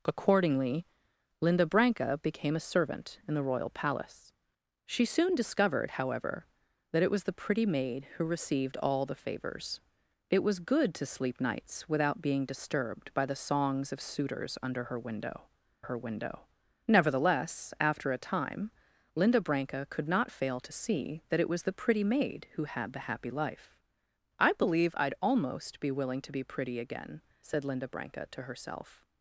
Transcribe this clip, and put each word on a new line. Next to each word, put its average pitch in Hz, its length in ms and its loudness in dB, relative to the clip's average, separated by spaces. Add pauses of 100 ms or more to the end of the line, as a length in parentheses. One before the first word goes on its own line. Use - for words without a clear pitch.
Accordingly, 151 800 2 (560)
Linda 175 240 4
Branca 175 560 2
became 156 340 -2
a 160 120 -4
servant - 600 0
in 151 80 -2
the 143 80 0
royal 131 260 -2
palace. - 640 -6 (520)
She - 200 2
soon 349 300 2
discovered, 190 560 2
however, - 540 0 (460)
that 165 120 6
it - 80 4
was 202 120 0
the 185 100 -2
pretty 226 320 2
maid 135 420 0 (100)
who 170 60 0
received 143 540 0
all 139 280 2
the 135 100 -4
favors. - 640 -6 (500)
It 190 140 4
was 202 160 0
good 240 360 2
to 147 100 -4
sleep 131 340 -4
nights - 480 -4
without 147 340 2
being 139 240 2
disturbed - 680 -4
by 135 120 2
the 139 100 -4
songs 135 580 0
of 135 80 -8
suitors - 640 -4
under 127 220 -4
her 123 140 -6
window 117 440 -6 (400)
her 123 140 -4
window. 113 440 -6 (460)
Nevertheless, 156 920 4
after 151 320 0
a 127 80 -2
time, 196 520 -4 (440)
Linda 220 260 6
Branca 139 480 -2
could 151 200 -4
not 190 220 2
fail 131 280 -2
to - 140 -12
see 160 560 -2
that 170 120 2
it - 80 2
was 175 140 -2
the 190 100 0
pretty 214 300 2
maid 233 500 0
who 151 120 -2
had 123 280 -6
the 131 140 -8
happy 117 220 -6
life. 135 500 -6 (600)
"I 320 140 6
believe 170 440 2
I'd 143 240 0
almost 196 580 0
be 139 120 0
willing 131 320 -2
to - 80 -14
be 135 120 -4
pretty 127 360 -4
again," - 420 -10 (220)
said 143 220 -2
Linda 131 220 -2
Branca - 440 -8
to 135 120 -10
herself. - 640 -12 (160)